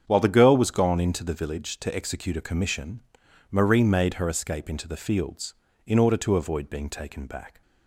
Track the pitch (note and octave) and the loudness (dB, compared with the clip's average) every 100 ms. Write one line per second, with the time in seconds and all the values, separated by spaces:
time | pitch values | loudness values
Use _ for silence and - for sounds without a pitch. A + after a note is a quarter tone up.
0 | - G2+ G#2 A2+ B2+ C#3 A#2 - F2+ F2 | 2 2 4 8 8 8 2 2 2 2
1 | F2 E2+ E2+ D#2 D2+ D#2+ - - - G2 | 0 -2 -6 -6 -6 -8 -10 -10 -8 -8
2 | - F2+ - D#2+ - E2 F#2+ - C#2+ A#2+ | -8 -8 -6 -6 -6 -4 -4 -6 -10 -16
3 | _ _ _ _ _ F#2+ G2+ A2+ A2+ F#2 | _ _ _ _ _ 0 4 4 4 4
4 | F2+ - E2+ E2 - D#2 - D2+ D#2 - | 2 0 -4 -4 -6 -8 -8 -10 -8 -10
5 | - G2+ C#2 B1+ - _ _ _ - A2 | -4 -4 -4 -10 -16 _ _ _ 0 2
6 | A#2 A2 - F#2+ D#2 D#2 C#2+ C#2+ C#2+ - | 4 2 0 0 0 -6 -6 -10 -10 -10
7 | D2+ - C#2 C2+ - _ _ _ | -12 -12 -12 -14 -16 _ _ _